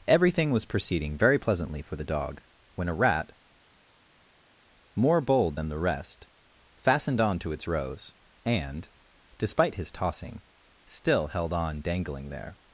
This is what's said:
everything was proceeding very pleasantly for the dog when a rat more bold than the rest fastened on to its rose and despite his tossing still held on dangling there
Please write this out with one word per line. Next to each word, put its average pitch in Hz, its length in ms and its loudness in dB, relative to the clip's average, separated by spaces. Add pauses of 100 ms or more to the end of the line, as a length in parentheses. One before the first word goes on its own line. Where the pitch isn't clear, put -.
everything 170 440 4
was 117 140 2
proceeding 76 520 0
very 127 200 6
pleasantly 85 440 -2
for - 140 -10
the 76 80 -8
dog 71 380 -4 (340)
when 87 140 -2
a 85 40 -2
rat 85 400 0 (1600)
more 151 260 4
bold 117 360 2
than 78 160 -4
the 76 100 -4
rest 80 480 -2 (480)
fastened 131 460 2
on 101 180 2
to 80 140 -4
its 76 160 -8
rose 69 460 -4 (320)
and 80 440 -4 (480)
despite 156 380 0
his - 160 -6
tossing - 500 -6 (440)
still 110 420 0
held 85 260 -2
on 80 280 -2
dangling 73 480 -4
there 71 280 -12 (160)